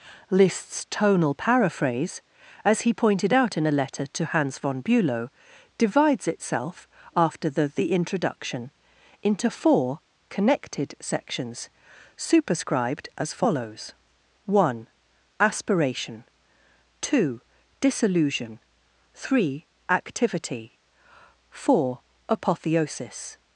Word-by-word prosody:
Liszt's 190 -3 +3
tonal 190 -8 +3
paraphrase, 165 - +1 0.4
as 210 +1 +5
he 235 0 +3
pointed 205 -2 +2
out 255 -8 +4
in 155 - +1
a 155 - +2
letter 140 0 -1
to 170 +3 -3
Hans 150 -4 -1
von 135 -3 -3
Bülow, 125 - +1 0.5
divides 265 - +3
itself, 165 +1 -4 0.3
after 165 -1 +2
the 150 +1 +1
the 140 - -2
introduction, 170 -8 -2 0.5
into 210 +3 +1
four 160 - +2 0.3
(connected) 240 +9 0
sections, - - -6 0.5
superscribed 170 - +1
as 155 - -4
follows: 115 -6 -2 0.5
one, 165 - +2 0.5
Aspiration; 150 - +1 0.8
two, 155 - +1 0.4
Disillusion; 155 - +1 0.5
three, 170 - -1 0.2
Activity; 175 - -2 0.7
four, 125 0 +1 0.3
Apotheosis. 165 -7 -2
170 Hz, 90 wpm, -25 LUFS, 140-210 Hz, 0.8 s, as